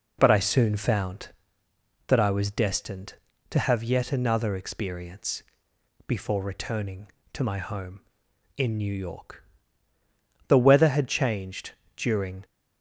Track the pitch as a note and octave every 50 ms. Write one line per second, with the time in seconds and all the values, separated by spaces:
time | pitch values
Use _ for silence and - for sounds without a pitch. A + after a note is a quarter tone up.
0 | _ _ _ - C#3 B2 A2 G2+ - - - C3+ A#2 G#2+ G#2+ G#2 - - A2 G2+
1 | F#2+ F#2 F#2 - - - - _ _ _ _ _ _ _ _ _ _ _ _ _
2 | _ - C3 A2+ G#2+ G2+ G2 G2+ G2+ G2+ G2+ - A2+ G2 F#2+ - - - G2 F#2
3 | F#2+ - - _ _ _ _ _ _ _ - D3 - - B2 A2 A2+ A#2 B2+ B2+
4 | B2 - C#3 B2+ B2 A#2+ A2+ A2+ A#2 G#2+ G2 F#2 - - - - G#2+ F#2 F2+ F2+
5 | F2 F2 F2+ G2+ - - - - - _ _ _ _ _ _ _ _ _ _ _
6 | - - A#2+ G2+ - - G#2 G2 F#2+ G2+ F#2+ - - - A#2 G#2+ G#2 G2 F#2+ F#2
7 | G#2 - _ _ _ _ - - C#3 G#2+ G2 G2 F#2 - A2 G2 F#2+ F#2 F#2 G2
8 | _ _ _ _ _ _ _ _ _ _ _ - C3+ A#2 A2 G#2+ G#2 G2+ G2+ G2
9 | F#2+ F2 E2+ F2 - - - - _ _ _ _ _ _ _ _ _ _ _ _
10 | _ _ _ _ _ _ _ _ _ _ C#3+ B2+ B2 C3+ C3+ C#3+ D#3+ D3+ C3 D3
11 | C3+ - - - C#3+ A#2+ A2 G2 F#2+ F#2+ F#2+ - - - - _ _ _ _ -
12 | - B2 A2 G2+ F#2+ F#2 F#2 F#2+ F#2 _ _ _ _ _ _ _